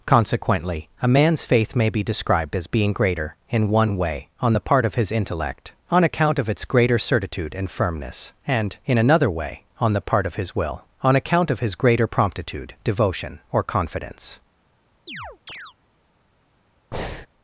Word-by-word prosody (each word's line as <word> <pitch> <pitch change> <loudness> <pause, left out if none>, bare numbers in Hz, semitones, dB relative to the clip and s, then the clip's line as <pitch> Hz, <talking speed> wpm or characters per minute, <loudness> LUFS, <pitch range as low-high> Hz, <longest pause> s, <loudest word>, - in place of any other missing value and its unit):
Consequently 80 -2 +1
a 125 - +1
man's 145 +5 +5
faith 115 0 +2
may 110 -3 +3
be 110 -1 -2
described 95 -8 0
as 90 -3 -3
being 105 -1 +1
greater, 85 -5 -1
in 110 -4 +1
one 110 -2 +2
way, 80 -5 -4
on 120 -3 +2
the 105 - +2
part 130 -1 +3
of - - -2
his 115 -4 0
intellect, 85 -10 -4 0.2
on 180 0 +5
account 155 -2 +2
of 130 -5 -1
its 105 - -1
greater 120 -1 +4
certitude 95 - -1
and 95 -1 -5
firmness, 75 -4 -3
and, 105 -4 -1
in 130 -4 +2
another 140 +3 +5
way, 80 -4 -7 0.2
on 115 -2 +2
the 100 - 0
part - - 0
of - - -5
his - - -5
will, - - -4 0.2
on 130 0 +5
account 170 +4 +2
of 130 - -1
his 110 -7 -2
greater 120 -3 +3
promptitude, - - -3
devotion, - - -1
or - - +1
confidence. - - -4
110 Hz, 160 wpm, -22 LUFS, 90-125 Hz, 0.2 s, man's